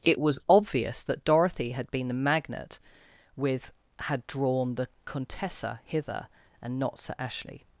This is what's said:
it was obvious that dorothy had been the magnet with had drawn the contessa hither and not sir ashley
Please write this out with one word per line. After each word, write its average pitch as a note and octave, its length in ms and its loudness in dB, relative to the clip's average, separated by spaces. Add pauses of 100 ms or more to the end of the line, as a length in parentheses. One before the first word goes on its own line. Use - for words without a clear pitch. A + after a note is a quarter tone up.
it - 140 6
was D3 200 4 (100)
obvious F3 540 4
that - 220 -4
dorothy D#3+ 460 2
had B2 200 -6
been B2+ 160 -2
the B2 60 -2
magnet C#3 680 -2 (560)
with C3 360 -2 (280)
had C3+ 260 -4
drawn C3 500 0
the B2+ 120 -4 (180)
contessa C3 800 -4
hither - 420 -4 (340)
and B2+ 180 -6
not C3+ 180 -2
sir - 220 -4
ashley - 480 -8 (120)